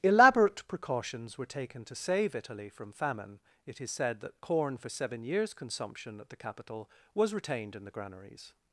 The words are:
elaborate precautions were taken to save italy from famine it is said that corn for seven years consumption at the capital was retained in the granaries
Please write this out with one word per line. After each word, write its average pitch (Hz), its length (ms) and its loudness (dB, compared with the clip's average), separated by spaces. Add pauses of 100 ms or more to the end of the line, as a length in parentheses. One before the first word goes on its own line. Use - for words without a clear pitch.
elaborate 220 640 8
precautions 117 680 -4
were 127 80 -6
taken 123 400 -8
to - 80 -16
save 185 400 0
italy 104 360 -8
from 104 220 -14
famine 104 480 -4 (280)
it 127 120 -14
is 123 120 -8
said 120 320 -2
that - 200 -12
corn 147 360 0
for - 120 -10
seven 117 360 -6
years 202 280 -2
consumption 113 680 -8
at - 80 -16
the - 80 -14
capital 110 520 -10 (260)
was 214 180 4
retained 117 420 -4
in 101 80 -10
the 101 80 -12
granaries 98 600 -10 (200)